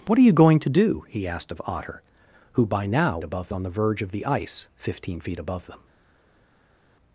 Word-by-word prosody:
"What 225 +4 +3
are 260 - +9
you 230 -4 +9
going 160 -1 +8
to - - -2
do?" 195 +9 +2
he 105 -6 -6
asked 85 -2 -5
of - - -9
Otter, - - -8 0.5
who 125 - +3
by 100 -2 -3
now 160 +11 +1
above 90 -1 -8
on 95 -2 -5
the 90 -2 -8
verge 110 0 0
of 95 -3 -7
the 100 - -6
ice - - -3
fifteen 85 -4 -8
feet 85 +1 -8
above 90 0 -8
them. - - -19
105 Hz, 200 wpm, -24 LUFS, -, 0.5 s, are